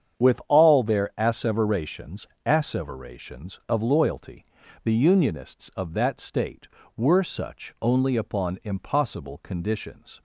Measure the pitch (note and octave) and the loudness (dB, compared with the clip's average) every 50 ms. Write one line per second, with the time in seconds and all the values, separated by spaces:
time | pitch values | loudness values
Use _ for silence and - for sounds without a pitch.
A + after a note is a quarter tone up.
0 | _ _ _ _ A#2+ C3 A#2+ - - _ D3 D3+ E3 E3 D3+ C3+ A2+ G#2+ A2 G2+ | _ _ _ _ 4 4 4 2 0 _ 6 6 8 8 6 4 4 2 2 0
1 | G2+ G2+ _ - A2 A#2 A2+ - - A#2 G#2 A2 A2 G#2 G#2+ F#2 D#2 - - - | 0 -2 _ 0 0 0 0 0 -2 -2 0 2 2 2 0 -2 -2 -6 -10 -14
2 | A#1 C2 F2+ G#2 - _ _ _ _ A2+ C#3+ D#3+ D3 - - G2+ D#2+ C#2+ C#2 C2 | -12 -12 -12 -12 -14 _ _ _ _ 0 0 0 0 -2 -4 -6 -6 -6 -10 -12
3 | - - - - - - - B1+ D#2+ F#2+ - - _ - A2+ G#2+ A2 A#2 C#3 D#3+ | -12 -14 -14 -16 -16 -16 -14 -12 -12 -14 -14 -14 _ -2 -2 0 2 2 2 4
4 | D3 G#2+ C#2+ - - - B1 - _ _ _ _ - - - - _ A2+ A2 A2+ | 2 2 0 -4 -10 -18 -18 -18 _ _ _ _ -20 -20 -20 -6 _ 0 2 4
5 | C3 E3 G3 G3 D#3+ A2 E2 C#2 C2 - - _ - - _ - F#2+ E2 E2 G#2 | 4 6 6 6 4 2 0 -4 -10 -12 -16 _ -20 -12 _ -6 -6 -4 -2 0
6 | A#2 C3+ C3 - - - - C3 G2+ C#2 - _ - _ _ - - _ _ - | -2 -2 -2 -6 -16 -6 -4 -2 -2 -2 -6 _ -20 _ _ -20 -20 _ _ -2
7 | A2+ C#3 F3 F#3+ F#3 - - - - A1 - _ - - - _ - A#2+ B2 C3 | 2 2 4 2 2 -2 -6 -6 -6 -8 -8 _ -18 -20 -12 _ 0 2 2 2
8 | C3 C3+ B2+ A2+ G#2 _ - G#2 F#2 F2 F#2 - _ G#2 G2 F#2+ - - - D3 | 2 2 0 0 -2 _ -2 -2 -2 -2 -4 -4 _ -6 -6 -6 -4 -2 -2 -2
9 | C#3 - - F2 C#2 C2+ C#2+ - - - - F2 E2+ G#2 A2 - - E2 - - | 0 -2 -6 -8 -8 -8 -12 -12 -8 -6 -6 -4 -2 -2 -2 -2 -4 -14 -16 -16
10 | _ - - - | _ -20 -20 -20